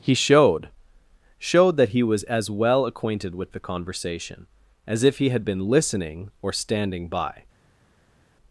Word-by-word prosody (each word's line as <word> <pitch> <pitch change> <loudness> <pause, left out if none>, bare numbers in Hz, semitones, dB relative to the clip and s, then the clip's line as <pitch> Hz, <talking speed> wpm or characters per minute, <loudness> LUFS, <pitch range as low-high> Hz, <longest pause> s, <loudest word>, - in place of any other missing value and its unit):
He 135 - +2
showed 145 +4 +5 0.7
showed 180 -1 +4
that 125 - +5
He 125 - 0
was 110 -4 0
as 115 -3 -3
well 115 +5 +2
acquainted 105 -6 -6
with 95 0 -9
the - - -12
conversation, 90 -2 -9 0.4
as 110 +3 -2
if 140 0 +4
He 135 -1 +2
had 120 -4 -2
been 95 -1 -4
listening 100 - 0
or 100 -1 -5
standing 95 -4 -4
by. - - -6
110 Hz, 150 wpm, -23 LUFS, 95-125 Hz, 0.7 s, showed